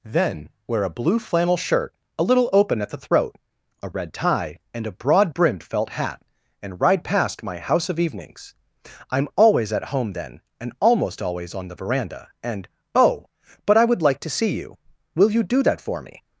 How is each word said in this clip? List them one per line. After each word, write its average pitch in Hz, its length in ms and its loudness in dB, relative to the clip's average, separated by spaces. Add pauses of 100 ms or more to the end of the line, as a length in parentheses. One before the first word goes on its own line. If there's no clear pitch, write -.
Then 110 460 -4 (160)
wear 110 180 -2
a 92 60 -2
blue 139 300 -2
flannel 175 380 0
shirt 123 360 -2 (240)
a 160 60 0
little 247 280 2
open 196 300 4
at 101 80 -4
the 143 80 -8
throat, 117 380 0 (480)
a 95 60 -8
red 87 260 -8
tie, 104 420 -2 (160)
and 113 140 -6
a 104 40 -6
broad 165 400 2
brimmed 139 320 0
felt 110 280 -2
hat, 110 320 -6 (360)
and 95 220 -8
ride 175 220 4
past 160 400 -2
my 92 160 -6
house 151 280 0
of 160 120 -4
evenings. 131 560 -6 (560)
I'm 139 240 0
always 156 360 4
at 104 220 -2
home 120 200 -2
then, 76 280 -10 (180)
and 120 200 -6
almost 185 420 2
always 87 320 -4
on 92 140 -6
the 87 80 -12
veranda, 95 540 -4 (120)
and, 107 260 -6 (280)
oh! 190 340 2 (380)
but 202 100 6
I 226 80 6
would 226 160 0
like 143 200 2
to - 80 -8
see 175 280 -2
you! 69 220 -10 (340)
Will 196 160 4
you 220 140 2
do 240 180 2
that 104 180 2
for 85 220 -4
me?" 52 220 -18 (160)